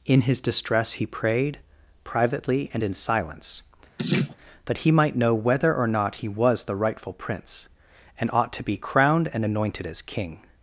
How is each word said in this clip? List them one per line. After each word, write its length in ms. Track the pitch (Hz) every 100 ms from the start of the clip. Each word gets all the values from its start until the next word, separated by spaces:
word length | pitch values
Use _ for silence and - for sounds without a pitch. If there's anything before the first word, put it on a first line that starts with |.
In 160 | - 135
his 200 | 123 127
distress 520 | - - - 113 113
he 120 | -
prayed, 540 | 110 - 113 117 143 139 - _ _ _
privately 680 | - 120 120 139 - 131 139
and 100 | 117
in 120 | 107
silence, 680 | 95 - 113 80 69 - - - _ - - - - 143 - - -
that 140 | - -
he 120 | 160
might 240 | 160 151
know 200 | 123 117
whether 400 | 113 113 135 160
or 120 | 151 117
not 280 | 110 101
he 120 | - 110
was 380 | 104 123 113
the 100 | -
rightful 380 | 101 110 - -
prince, 560 | - - 95 - - - _ _ - - -
and 120 | 117
ought 200 | 120 120
to 100 | -
be 120 | 123
crowned 540 | 101 - 135 139 160 156
and 140 | 117
anointed 400 | 107 107 104 -
as 160 | 85 -
King. 400 | - - 87 78 - _